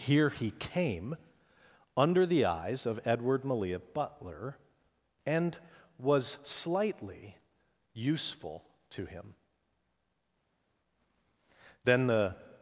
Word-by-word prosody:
Here 145 +2 +5
he 125 -5 -4
came 125 - -3 0.8
under 180 +5 +6
the 175 -1 +4
eyes 110 +10 -2
of 115 +2 -3
Edward 125 +3 +2
Malia 100 -9 -1
Butler, - - -7 0.7
and 165 +3 +1 0.4
was 140 0 +2
slightly 170 - -3 0.6
useful 135 +7 -3 0.2
to - - -10
him. - - -16 2.5
Then 125 +1 +6
the 105 -5 +2
130 Hz, 85 wpm, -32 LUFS, 115-155 Hz, 2.5 s, under